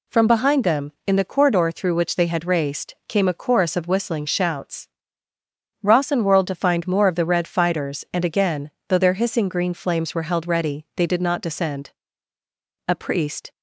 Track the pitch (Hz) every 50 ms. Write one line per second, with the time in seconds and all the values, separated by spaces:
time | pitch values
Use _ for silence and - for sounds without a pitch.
0 | _ _ - 226 226 208 233 220 240 277 294 285 208 185 156 147 143 147 _ _
1 | _ - 196 196 190 - - 269 294 285 220 185 165 165 165 - - 180 170 170
2 | 175 - - - 175 170 170 160 170 175 180 170 156 143 143 - - - - _
3 | _ - - 208 196 185 175 _ - - 247 226 175 165 - 175 160 170 185 196
4 | - - 170 151 151 151 - - 185 175 156 139 - _ - - - _ _ _
5 | _ _ _ _ _ _ _ _ _ _ _ _ _ _ _ _ - 196 220 262
6 | 277 - 294 247 208 196 196 190 185 - 180 _ - 180 175 170 170 180 180 202
7 | 208 190 165 180 165 165 175 175 170 - - 190 175 175 170 156 143 139 143 -
8 | - _ - 180 170 170 - 196 196 180 156 143 143 151 _ _ _ _ 190 180
9 | 180 180 185 185 233 233 - 240 202 185 - 180 180 180 175 - - 185 170 165
10 | 165 - - 170 160 156 175 170 165 170 170 165 160 151 143 151 - _ _ -
11 | 175 165 180 170 180 175 175 170 - 170 - - 175 156 143 139 143 - _ _
12 | _ _ _ _ _ _ _ _ _ _ _ _ _ _ _ _ _ - 175 _
13 | - - - 185 151 147 - - - - _ _